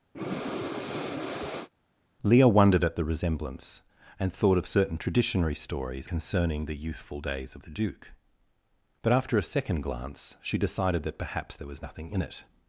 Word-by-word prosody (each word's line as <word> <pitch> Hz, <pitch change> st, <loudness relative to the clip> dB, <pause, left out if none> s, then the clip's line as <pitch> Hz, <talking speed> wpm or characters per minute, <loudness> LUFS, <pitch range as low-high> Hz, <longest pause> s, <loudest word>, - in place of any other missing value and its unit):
Leah 125 Hz, +4 st, +9 dB
wondered 100 Hz, -5 st, +7 dB
at 85 Hz, -, -1 dB
the 85 Hz, -, 0 dB
resemblance, 80 Hz, 0 st, -4 dB, 0.4 s
and 95 Hz, -2 st, -1 dB
thought 95 Hz, 0 st, +4 dB
of 90 Hz, -, -3 dB
certain 95 Hz, -4 st, +3 dB
traditionary 90 Hz, -11 st, +2 dB
stories 65 Hz, -1 st, -4 dB
concerning 85 Hz, -2 st, 0 dB
the 75 Hz, 0 st, -6 dB
youthful 80 Hz, -1 st, -8 dB
days 70 Hz, -2 st, -5 dB
of -, -, -15 dB
the -, -, -15 dB
Duke. 105 Hz, +5 st, -5 dB, 0.9 s
But 115 Hz, -, +3 dB
after 130 Hz, -1 st, +3 dB
a 105 Hz, -, +4 dB
second 125 Hz, -, -1 dB
glance 70 Hz, 0 st, -5 dB
she -, -, -2 dB
decided 90 Hz, -4 st, +1 dB
that -, -, -6 dB
perhaps -, -, -6 dB
there -, -, -11 dB
was 70 Hz, 0 st, -11 dB
nothing 80 Hz, +1 st, -11 dB
in 95 Hz, -3 st, -1 dB
it. -, -, -9 dB
85 Hz, 150 wpm, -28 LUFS, 75-100 Hz, 0.9 s, Leah